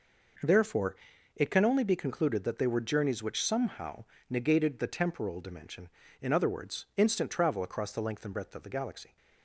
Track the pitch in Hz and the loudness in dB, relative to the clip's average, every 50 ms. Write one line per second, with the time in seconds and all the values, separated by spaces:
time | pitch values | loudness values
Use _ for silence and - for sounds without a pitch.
0 | _ _ _ _ _ _ _ - - 139 185 220 214 - - 110 98 92 - - | _ _ _ _ _ _ _ -4 2 6 6 6 6 4 0 0 0 0 -2 -4
1 | - - - _ _ _ _ - 151 - - 190 202 233 269 269 240 190 185 - | -20 -20 -20 _ _ _ _ 0 0 4 4 4 4 6 4 2 4 2 0 0
2 | - 139 - - 165 143 113 104 92 120 113 - 131 127 117 120 117 - 147 151 | 0 -4 0 2 0 2 2 0 0 -2 -2 0 0 2 2 0 0 2 2 2
3 | 147 143 123 110 110 107 - - - - 214 240 254 208 - - 87 76 71 - | 2 2 0 -2 -4 -4 -4 -4 -2 0 0 0 0 0 -2 -6 -10 -10 -10 -12
4 | - _ - - _ _ 123 123 120 151 156 160 151 151 135 117 123 117 - - | -16 _ -20 -20 _ _ -4 -2 2 4 4 4 4 0 0 -2 -6 -6 -2 -2
5 | 175 175 - - 113 98 85 90 87 95 87 80 76 - - - 90 87 _ _ | -2 -2 0 -2 -4 -4 -4 -6 -8 -10 -10 -12 -12 -14 -14 -14 -14 -16 _ _
6 | - - - _ - 127 143 175 170 123 90 - - - - - - _ _ - | -20 -20 -18 _ -2 0 2 2 2 0 -2 -4 -8 -10 -12 -14 -14 _ _ 2
7 | 208 220 - - 160 110 - - 175 160 110 101 92 - - - 107 - - 113 | 2 2 2 0 -2 -2 0 0 0 2 2 -2 -4 -4 -4 -6 -6 -4 -4 -4
8 | 107 113 107 - - 104 95 107 95 - - 80 78 - - 135 135 107 82 - | -2 -2 -4 -6 -8 -6 -6 -6 -6 -6 -12 -14 -10 -6 -6 -6 -6 -6 -10 -14
9 | - - _ _ _ _ _ _ | -18 -18 _ _ _ _ _ _